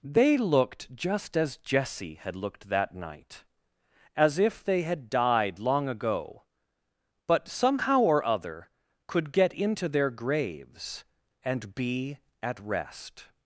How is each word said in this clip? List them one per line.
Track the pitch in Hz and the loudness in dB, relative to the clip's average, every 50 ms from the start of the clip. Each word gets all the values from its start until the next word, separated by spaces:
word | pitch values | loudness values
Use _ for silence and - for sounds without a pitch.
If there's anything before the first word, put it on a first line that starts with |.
| - | -12
They | 147 143 220 254 294 294 | 2 4 6 6 6 4
looked | 262 233 180 147 135 127 - - - - - 127 | 4 2 4 6 4 4 4 -2 -16 -16 -18 -12
just | 113 - 180 202 202 - - - | -6 -2 -2 -2 -2 -4 -2 -2
as | 160 160 139 - | 0 0 0 -4
Jessie | _ _ - 131 135 131 - - - 101 80 78 | _ _ 0 0 0 0 0 -8 -10 -10 -10 -12
had | - - 98 87 | -8 -8 -8 -6
looked | 95 101 101 - _ - 98 | -4 -6 -8 -8 _ -4 0
that | 98 98 98 - - | 0 0 0 0 -4
night | 92 87 80 76 73 - _ - - _ _ _ _ _ _ _ _ _ _ _ _ _ _ _ | -10 -10 -10 -12 -14 -18 _ -20 -20 _ _ _ _ _ _ _ _ _ _ _ _ _ _ _
as | 143 156 156 143 | 4 4 4 6
if | 165 202 226 - - _ | 4 2 2 2 -2 _
they | - 190 180 | 0 0 0
had | 165 160 175 156 123 107 | 0 -2 -4 -6 -4 -2
died | - 123 120 123 120 113 107 101 87 90 | 0 2 4 4 4 4 2 0 -4 -2
long | 107 123 135 143 143 | 0 0 0 0 0
ago, | 135 123 104 123 113 104 87 73 - - - _ _ _ _ _ _ _ _ _ _ _ _ _ _ _ _ _ | -2 -6 -4 -2 -2 -2 -2 -6 -8 -16 -20 _ _ _ _ _ _ _ _ _ _ _ _ _ _ _ _ _
but | - 170 - - | 0 0 0 0
somehow | - - - - 254 277 262 - 262 269 262 | -8 -4 0 2 2 2 2 0 2 4 4
or | 233 175 151 147 - | 4 4 4 2 2
other | 117 113 95 87 87 80 82 - _ _ _ _ _ _ _ _ | 0 -2 -2 -2 -8 -12 -12 -16 _ _ _ _ _ _ _ _
could | - - 175 160 147 | -2 -2 -2 -2 2
get | 135 190 185 175 - | 2 4 4 4 2
into | 156 196 214 220 - 185 | -2 -2 -2 -2 -2 -4
their | 160 143 147 143 135 | -2 0 0 0 0
graves | 120 110 113 127 147 156 135 95 80 71 67 62 64 90 - - - - - _ _ _ _ _ _ _ _ | -2 -4 -4 -2 -2 -2 -2 -4 -6 -10 -14 -18 -16 -14 -12 -12 -12 -14 -16 _ _ _ _ _ _ _ _
and | 131 131 123 107 101 98 | -4 -4 -4 -4 -8 -8
be | - 127 123 123 127 131 139 143 _ _ _ _ _ - | -6 -4 -4 -4 -4 -6 -8 -10 _ _ _ _ _ -6
at | 117 123 104 | -6 -6 -6
rest. | 101 104 104 87 73 - - - - - _ - - - _ _ _ | -6 -4 -4 -4 -4 -6 -12 -16 -18 -18 _ -20 -20 -20 _ _ _